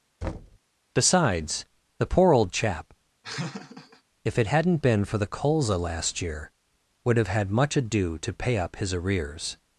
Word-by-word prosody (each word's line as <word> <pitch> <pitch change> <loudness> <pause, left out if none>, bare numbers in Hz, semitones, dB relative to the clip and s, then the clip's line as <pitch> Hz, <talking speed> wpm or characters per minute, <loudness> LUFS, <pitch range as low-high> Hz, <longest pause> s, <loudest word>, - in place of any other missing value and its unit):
Besides, 135 - +3 0.4
the - - 0
poor 180 -1 +6
old 110 -9 +4
chap, - - -3 1.3
if - - -3
it 120 - +3
hadn't 165 - +3
been 120 -8 +2
for 110 - -3
the 105 - -1
colza 140 - 0
last 85 -1 -3
year, 75 -4 -8 0.5
would 120 -1 +3
have 115 -3 +3
had 100 0 -1
much 140 +8 +2
ado 105 - -1
to - - -6
pay 125 0 -2
up - - -5
his 100 -4 -4
arrears." 85 -4 -4
105 Hz, 145 wpm, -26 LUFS, 90-140 Hz, 1.3 s, poor